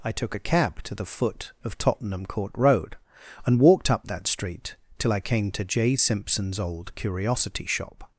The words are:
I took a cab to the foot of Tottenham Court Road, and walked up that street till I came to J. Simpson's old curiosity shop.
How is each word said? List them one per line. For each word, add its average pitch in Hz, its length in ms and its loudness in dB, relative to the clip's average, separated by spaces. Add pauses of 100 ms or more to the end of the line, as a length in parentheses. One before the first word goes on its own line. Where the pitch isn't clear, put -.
I 117 80 -4
took - 240 -4
a 101 60 -6
cab - 440 2
to - 100 -10
the 98 120 -6
foot - 460 -4 (120)
of 110 140 -8
Tottenham 95 480 0
Court 98 300 -6
Road, 120 400 2 (500)
and 123 140 4
walked 165 300 8
up 117 160 0
that 101 220 -6
street - 480 -8 (220)
till 117 140 2
I 101 80 2
came 104 320 0
to 104 120 -4
J. 120 320 2
Simpson's 98 640 -2
old 87 360 -6
curiosity 101 720 -4
shop. - 380 -8 (140)